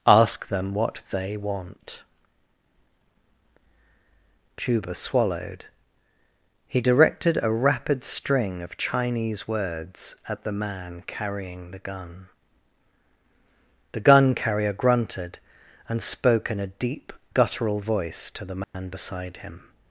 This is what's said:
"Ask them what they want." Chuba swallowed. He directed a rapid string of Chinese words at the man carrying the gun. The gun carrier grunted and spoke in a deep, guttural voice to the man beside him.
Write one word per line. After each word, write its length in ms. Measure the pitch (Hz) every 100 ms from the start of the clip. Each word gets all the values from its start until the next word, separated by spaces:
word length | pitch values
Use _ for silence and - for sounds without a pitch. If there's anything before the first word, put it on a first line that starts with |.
| -
"Ask 400 | 107 113 - -
them 260 | 95 98
what 300 | 101 113 - -
they 260 | 95 98 104
want." 640 | 101 98 92 - - - - _ _ _ _ _ _ _ _ _ _ _ _ _ _ _ _ _ _ _ _ _ _ _ _ -
Chuba 380 | - 117 90
swallowed. 720 | 90 - 127 107 85 90 92 - _ _ _ _ _ _ _ _ _ _
He 140 | 123
directed 560 | 120 123 156 - 170 156
a 120 | 110
rapid 500 | 113 135 127 - 135
string 600 | - - - 135 101 90
of 160 | 87 -
Chinese 720 | - 123 123 117 113 104 -
words 680 | 110 92 82 85 - - - -
at 140 | 107
the 100 | 110
man 500 | 101 104 95 90 87 -
carrying 640 | - 104 101 92 90 90
the 80 | 95
gun. 500 | - 95 87 87 92 _ _ _ _ _ _ _ _ _ _ _ _ _ _ _ _
The 80 | 117
gun 340 | 104 139 135
carrier 380 | 127 117 107 104
grunted 680 | 98 127 123 113 - 90 - _ _ - - -
and 140 | 117
spoke 480 | - - 127 117 -
in 100 | 104
a 60 | 98
deep, 460 | - 123 151 - - _
guttural 480 | - 117 - 110 104
voice 500 | 101 107 85 - -
to 120 | -
the 120 | 92 92
man 320 | 95 92 92
beside 500 | 90 - 92 90 -
him. 260 | 92 85 - _ _